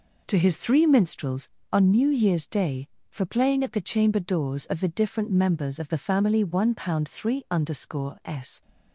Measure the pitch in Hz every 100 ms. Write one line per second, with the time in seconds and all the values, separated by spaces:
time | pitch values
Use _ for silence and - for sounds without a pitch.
0 | _ _ - 180 185 170 - 277 320 269
1 | 175 - 135 131 - - _ 202 190 208
2 | 277 277 214 175 - 208 170 131 139 -
3 | - - 185 233 262 269 262 208 - 220
4 | 214 202 180 180 135 139 - 165 180 -
5 | 214 - 208 185 185 160 139 143 156 156
6 | - 190 208 220 190 180 226 226 185 156
7 | 151 - 220 269 - 170 151 147 - 147
8 | 139 - - 147 127 - _ _ _